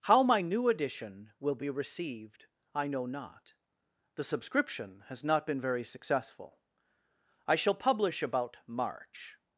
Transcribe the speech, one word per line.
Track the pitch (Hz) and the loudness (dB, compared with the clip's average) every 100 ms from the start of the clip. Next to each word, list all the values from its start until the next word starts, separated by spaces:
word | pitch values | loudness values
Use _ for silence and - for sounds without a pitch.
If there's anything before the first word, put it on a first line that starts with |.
'How | - 240 | 8 6
my | 254 220 | 8 4
new | 170 214 247 | 2 2 2
edition | 185 139 - 110 98 107 _ | 2 -2 -4 -10 -12 -18 _
will | 143 | -2
be | 135 143 | 0 -2
received | 135 135 - 165 117 107 _ - _ _ | -2 -4 -4 -6 -8 -12 _ -20 _ _
I | 147 143 | -4 -2
know | 139 | -2
not; | 123 139 117 - - _ _ _ _ _ _ | -4 -6 -10 -16 -20 _ _ _ _ _ _
the | - | -6
subscription | 143 147 - 277 285 - 101 95 - | -2 -2 0 0 0 -6 -8 -14 -12
has | 127 | -6
not | 147 156 | 0 0
been | 151 139 | 2 -2
very | 131 123 | 0 -2
successful. | 117 - - - - - - _ _ _ _ _ _ _ _ _ - | -4 -8 0 0 -2 -16 -18 _ _ _ _ _ _ _ _ _ 0
I | 156 | 4
shall | - | 4
publish | - 262 220 196 - | 2 2 4 2 0
about | 135 127 123 - | -2 0 -2 -10
March. | - 120 117 - - - - - _ | -8 -4 -4 -6 -16 -16 -16 -18 _